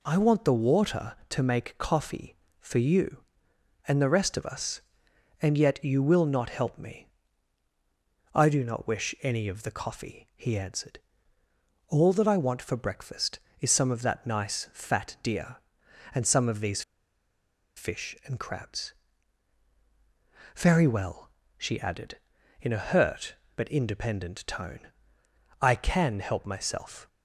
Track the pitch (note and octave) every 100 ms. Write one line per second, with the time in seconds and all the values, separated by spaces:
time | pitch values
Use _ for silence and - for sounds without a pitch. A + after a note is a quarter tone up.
0 | - E3+ A3 A3 - A#2+ A2+ F3 G#3+ -
1 | - - - - B2+ A#2+ - - - E3
2 | - - - _ _ _ - B2 B2+ F#3
3 | - - _ _ _ _ _ _ - C#3+
4 | C#3 F3+ F#3+ - - - - - _ _
5 | _ _ _ _ D#3 D3 C#3+ - C#3+ C3+
6 | C#3 F3 D#3 C3+ A2+ - A#2+ - - -
7 | _ _ _ _ _ _ _ _ _ _
8 | _ _ _ - D3+ D3 A#2+ A2+ - G#2+
9 | - - C3+ A#2 G#2 G#2 - - - -
10 | - - _ _ B2 G#2+ F#2+ - - -
11 | _ _ _ _ _ _ _ _ _ D3
12 | F3 F#3+ G#3+ G3+ B2+ B2 - B2 G#2 -
13 | - - - - _ _ C3 - C3 A#2
14 | B2 - A#2+ G#2+ G2+ - - - - A2
15 | - - B2 G2+ E2 - _ _ _ -
16 | - C3+ A2+ C#3 A#2+ G#2 G#2+ G2+ - _
17 | _ _ _ _ _ _ _ - - -
18 | - - - B2+ - - - - - _
19 | _ _ _ _ _ _ _ _ _ _
20 | _ _ _ _ - - F3 E3 D#3 A2+
21 | F#2 - - _ _ _ - A2+ F#2 -
22 | - - _ _ _ _ A#2+ A2 - F3+
23 | F2 - - - _ - A2+ D3 A2+ G#2
24 | A#2 G#2 F2 F#2+ - - F2+ - - _
25 | _ _ _ _ _ _ C3 B2 - F#3
26 | D#3 G2+ - G#2 G2+ F#2+ - - - -
27 | - _